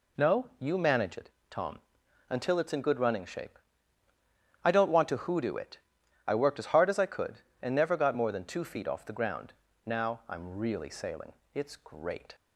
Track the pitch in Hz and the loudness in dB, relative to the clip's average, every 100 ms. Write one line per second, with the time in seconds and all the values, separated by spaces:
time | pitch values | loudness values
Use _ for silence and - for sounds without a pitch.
0 | _ - 147 220 247 _ 135 185 165 127 | _ 2 4 4 0 _ -4 2 4 4
1 | 95 - - _ _ - 85 - _ _ | 2 -4 -16 _ _ -6 -6 -8 _ _
2 | _ _ _ 127 - 175 160 147 147 127 | _ _ _ -2 2 2 2 0 0 2
3 | 123 110 87 - - _ _ _ _ _ | 2 0 -6 -10 -12 _ _ _ _ _
4 | _ _ _ _ _ _ 170 190 190 160 | _ _ _ _ _ _ 4 6 6 4
5 | 156 127 - 160 120 58 - - _ _ | 2 -2 -2 -2 -2 -4 -8 -16 _ _
6 | _ _ - 110 139 - - 156 185 202 | _ _ -2 2 2 0 4 6 6 2
7 | 190 - - - _ _ 127 131 165 175 | -2 -2 -6 -8 _ _ -2 0 2 2
8 | 143 123 117 101 90 175 165 117 82 69 | 2 2 -2 -2 -6 -8 -6 -6 -6 -6
9 | - - 113 71 52 - _ _ - 113 | -8 -4 -4 -4 -10 -20 _ _ -6 -4
10 | 113 117 - 87 90 92 113 98 73 - | -2 -6 -10 -10 -8 -4 -4 -4 -6 -8
11 | 92 80 80 _ _ 139 143 - - 78 | -8 -8 -12 _ _ -8 -8 -12 -18 -8
12 | 82 82 - - _ | -8 -8 -12 -20 _